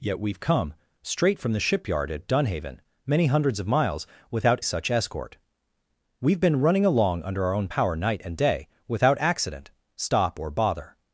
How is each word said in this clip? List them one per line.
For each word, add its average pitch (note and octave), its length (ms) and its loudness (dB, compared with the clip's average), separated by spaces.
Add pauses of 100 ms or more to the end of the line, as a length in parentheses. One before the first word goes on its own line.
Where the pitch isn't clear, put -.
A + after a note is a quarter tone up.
Yet G2 180 -2
we've G2+ 200 -4
come, G#2 340 0 (300)
straight - 340 0
from A#2 160 -2
the G#2+ 60 0
shipyard E2 500 -2
at D#2 180 -8
Dunhaven, F2+ 540 -2 (240)
many D#3 220 2
hundreds C#3 320 2
of F#2 80 -4
miles, G#2+ 400 0 (240)
without A#2+ 320 2
such - 280 -4
escort. E2+ 460 -4 (800)
We've E3 220 0
been D#3 200 2
running F#3+ 260 4
along G2+ 360 2
under F#2+ 220 -2
our F#2 80 2
own G2+ 160 0
power, F2+ 300 0
night G2 260 -2
and E2+ 140 -6
day, G#2+ 320 0 (180)
without B2+ 320 2
accident, D#2 520 -4 (260)
stop G2 420 0
or D#2 100 -4
bother. G2 460 -2 (180)